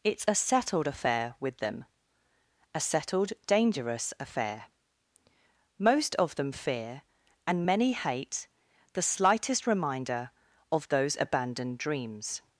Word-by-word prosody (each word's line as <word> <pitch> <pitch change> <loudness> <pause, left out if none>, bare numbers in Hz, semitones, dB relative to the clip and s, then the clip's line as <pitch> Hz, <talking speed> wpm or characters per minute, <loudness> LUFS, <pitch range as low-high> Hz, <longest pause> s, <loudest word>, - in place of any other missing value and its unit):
It's 215 0 0
a 210 - +6
settled 205 - +3
affair 120 -4 0
with 130 -1 -4
them, 105 - -5 0.9
a - - -2
settled, 185 +7 +1
dangerous 200 - +2
affair. - - -4 1.1
Most 250 +9 +4
of 180 -5 +2
them 140 -1 -2
fear, 125 0 -5 0.4
and 175 +1 +1
many 235 +8 +4
hate, - - -3 0.5
the 185 - -2
slightest 225 +9 +4
reminder 130 - -1 0.4
of 160 -2 -1
those 140 0 +2
abandoned 125 0 -2
dreams. 120 -8 -4
150 Hz, 115 wpm, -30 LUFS, 125-205 Hz, 1.1 s, a